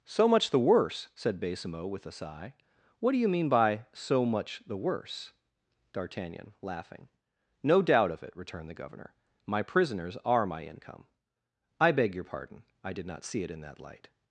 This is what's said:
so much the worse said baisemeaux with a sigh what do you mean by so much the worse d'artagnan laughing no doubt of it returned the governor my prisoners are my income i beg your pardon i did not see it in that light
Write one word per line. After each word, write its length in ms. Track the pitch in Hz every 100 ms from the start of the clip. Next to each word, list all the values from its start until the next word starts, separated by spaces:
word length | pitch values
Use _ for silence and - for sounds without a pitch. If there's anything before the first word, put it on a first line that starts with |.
so 220 | _ - 226
much 220 | 226 -
the 100 | 139
worse 500 | 127 226 - - -
said 260 | - 120 92
baisemeaux 460 | 90 90 95 82
with 220 | 92 95 -
a 40 |
sigh 440 | - 78 76 98 _ _ _ _ _
what 120 | 233
do 80 | 269
you 100 | 220
mean 200 | 175 156
by 360 | 123 110 107 -
so 320 | - - 131
much 380 | 120 110 - -
the 120 | - 98
worse 560 | 151 165 - - - _ _ _ _ _ _
d'artagnan 600 | - 90 - 87 85 - _
laughing 480 | 98 85 - - - _ _ _ _ _
no 220 | 135 185
doubt 260 | 165 127 95
of 140 | 80
it 120 | -
returned 340 | 85 90 90 80
the 120 | 82
governor 320 | 67 - - _ _ _
my 160 | - 104
prisoners 560 | 104 180 165 101 85 82
are 220 | - 120 98
my 180 | 80
income 400 | 78 78 - - - _ _ _ _ _ _ _
i 120 | 165
beg 240 | 143 110
your 80 | 90
pardon 400 | 82 69 64 - _ _
i 100 | 95
did 120 | 95
not 180 | 87 82
see 200 | - 117
it 80 | 85
in 100 | 80
that 180 | 76 69
light 300 | 71 - - _ _